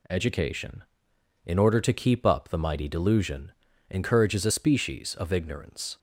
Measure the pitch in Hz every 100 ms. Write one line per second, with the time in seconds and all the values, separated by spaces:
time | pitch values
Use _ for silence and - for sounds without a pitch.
0 | _ 90 120 - 71 - - - - _
1 | _ _ _ _ - 90 107 113 - -
2 | 127 120 107 67 - 85 80 73 73 82
3 | 90 110 85 69 73 _ _ _ _ 92
4 | 87 120 107 104 90 - 156 135 - 67
5 | - - 80 90 78 67 64 - - -